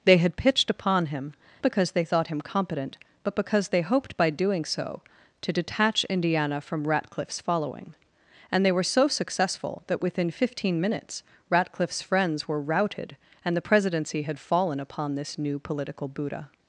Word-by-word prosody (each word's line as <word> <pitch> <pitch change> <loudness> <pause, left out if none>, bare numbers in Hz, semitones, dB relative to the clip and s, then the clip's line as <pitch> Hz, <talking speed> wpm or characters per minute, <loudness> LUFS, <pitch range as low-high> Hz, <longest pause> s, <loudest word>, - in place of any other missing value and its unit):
They 185 -3 +10
had 175 -1 +3
pitched 265 -2 +4
upon 190 -4 +2
him, 145 0 -7 0.3
because 205 -10 +2
they 175 -2 +1
thought 165 0 +1
him 150 -2 -3
competent, 165 -6 -3 0.3
but 200 - -3
because 210 -2 +1
they 180 - +3
hoped 255 +11 0
by 165 -3 +4
doing 185 +1 0
so - - -4 0.4
to - - -2
detach 215 +5 +2
Indiana 160 -6 +1
from 150 0 -5
Ratcliffe's 150 -1 -2
following, 170 -3 -3 0.6
and 185 +1 +4
they 190 - +7
were 185 0 +2
so 260 - +5
successful 185 -5 -1
that 180 -1 -2
within 180 -1 0
fifteen 200 -5 -1
minutes 200 +5 -3 0.3
Ratcliffe's 175 0 +1
friends 175 -6 +1
were 150 -2 -2
routed, 160 -1 -1 0.3
and 175 -1 0
the - - +1
Presidency 165 -8 +2
had 150 -2 -5
fallen 170 -4 +1
upon 140 +1 -5
this 145 +1 -6
new 145 -1 -3
political 145 -1 -6
Buddha. 145 +2 -7
170 Hz, 165 wpm, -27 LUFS, 150-190 Hz, 0.6 s, They